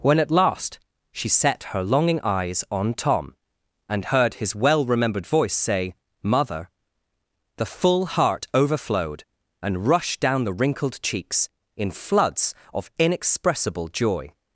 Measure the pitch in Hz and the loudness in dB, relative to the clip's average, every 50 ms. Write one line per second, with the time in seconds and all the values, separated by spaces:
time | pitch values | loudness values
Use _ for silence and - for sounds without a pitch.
0 | - 139 151 160 151 - 156 175 190 147 101 - - - - - _ _ _ _ | 4 4 4 4 2 2 4 4 4 2 0 -2 -10 -12 -12 -14 _ _ _ _
1 | _ _ _ - - 113 - - - 143 - - - - - 98 92 98 123 143 | _ _ _ -6 -2 0 0 2 2 0 0 -2 -8 -6 -4 -2 0 2 2 2
2 | 165 170 165 160 - 107 98 95 92 90 92 - - _ 104 95 98 110 117 - | 4 2 0 0 0 0 0 0 -2 -2 -4 -6 -4 _ -2 0 0 0 -2 0
3 | - 143 127 90 71 69 - _ _ _ _ _ _ _ _ _ _ - 104 101 | 0 0 0 0 -2 -6 -14 _ _ _ _ _ _ _ _ _ _ -4 -4 -4
4 | 92 - 139 131 123 117 - - 113 101 - 104 113 143 156 156 139 120 123 117 | -2 0 2 2 2 2 0 -4 -6 -6 -2 0 2 2 4 2 2 2 2 2
5 | 120 113 98 101 87 - 151 160 131 98 - - - - 104 95 92 92 - _ | 2 0 0 -4 -4 0 2 2 2 2 -2 -2 -2 0 0 0 -2 -4 -8 _
6 | _ _ _ _ - 101 117 135 147 - 82 80 82 _ _ _ _ _ _ _ | _ _ _ _ -2 0 2 2 0 -2 -4 -8 -8 _ _ _ _ _ _ _
7 | _ _ _ _ _ _ _ _ _ _ _ - 117 - - - - 180 180 185 | _ _ _ _ _ _ _ _ _ _ _ -6 -6 -6 -4 0 2 2 2 2
8 | 185 165 - 175 143 113 95 - - _ - 131 143 139 151 139 - - 107 95 | 0 -2 0 2 2 2 2 -2 -6 _ 2 2 2 2 0 -4 -2 -2 -2 -2
9 | 85 76 76 73 - _ _ _ _ _ _ _ - 101 95 90 98 123 165 175 | 0 -2 -6 -10 -14 _ _ _ _ _ _ _ -4 -4 -2 0 2 2 2 2
10 | - - - _ - 131 135 131 123 104 92 92 127 143 135 - 151 135 - - | 2 -4 -4 _ 0 0 2 0 0 -2 0 0 0 0 2 0 -2 -4 -4 -4
11 | - - - 98 - _ - - - - _ _ _ _ _ - 107 95 85 - | -6 -4 -4 -4 -6 _ -2 -2 -2 -4 _ _ _ _ _ -4 -4 -4 -4 -8
12 | - - 196 208 170 95 - - - - - - - - - 98 - - _ - | -4 0 2 2 2 2 0 -2 -4 -4 -6 -10 -20 -8 -8 -8 -8 -8 _ 0
13 | 165 165 180 - - - - - - 180 156 - - 101 82 87 85 80 - - | 2 2 2 0 -2 -4 -4 0 0 -2 0 0 -4 -4 -4 -4 -8 -6 -2 0
14 | 120 110 95 80 67 71 _ _ _ _ _ | 0 0 0 -2 -6 -10 _ _ _ _ _